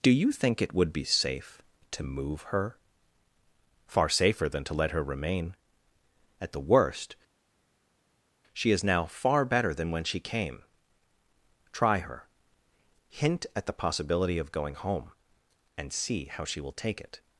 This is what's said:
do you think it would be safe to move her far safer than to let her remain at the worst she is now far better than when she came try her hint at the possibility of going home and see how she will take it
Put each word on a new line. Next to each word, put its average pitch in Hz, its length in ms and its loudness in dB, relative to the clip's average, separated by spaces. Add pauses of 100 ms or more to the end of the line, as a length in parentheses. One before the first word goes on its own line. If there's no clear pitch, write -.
do 131 60 8
you 156 220 6
think 120 320 0
it - 100 -2
would 85 180 4
be 76 120 -4
safe - 580 -2 (300)
to - 100 -8
move 69 480 -4
her 101 300 -2 (1040)
far 78 240 2
safer 92 400 4
than 71 140 -4
to 73 100 -6
let 78 180 2
her 80 120 0
remain 82 520 -4 (840)
at 92 140 -8
the 71 60 -6
worst 80 560 2 (1400)
she - 160 2
is 90 120 4
now 90 220 2
far 135 400 0
better 120 300 2
than 82 160 -2
when 82 140 -2
she - 140 -4
came 87 460 -6 (1040)
try 107 280 2
her 64 280 -10 (840)
hint 156 340 0 (100)
at 104 120 -2
the - 120 -6
possibility 87 600 0
of 76 120 -6
going 73 240 -4
home 95 380 -4 (640)
and - 160 -8
see 87 320 -4
how 76 200 -10
she - 160 -6
will 69 120 -8
take - 280 -6
it - 200 -18 (200)